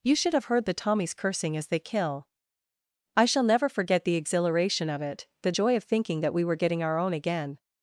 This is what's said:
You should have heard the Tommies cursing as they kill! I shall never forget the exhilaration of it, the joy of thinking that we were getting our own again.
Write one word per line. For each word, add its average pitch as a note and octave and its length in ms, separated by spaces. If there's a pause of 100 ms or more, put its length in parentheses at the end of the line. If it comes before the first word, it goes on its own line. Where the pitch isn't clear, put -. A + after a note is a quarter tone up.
You C4+ 120
should E4+ 180
have D4 120
heard A#3+ 200
the F#3 80
Tommies G#3 420
cursing E3+ 400
as D#3 120
they E3+ 120
kill! D#3 480 (880)
I A3 100
shall C4 180
never A#3+ 260
forget F#3 360
the F3 100
exhilaration E3+ 720
of D3 120
it, C#3+ 260 (160)
the F#3 80
joy G#3 260
of G#3+ 80
thinking G3 380
that D#3 120
we E3+ 120
were E3+ 100
getting E3+ 280
our D#3+ 160
own F3+ 140
again. D3+ 460 (240)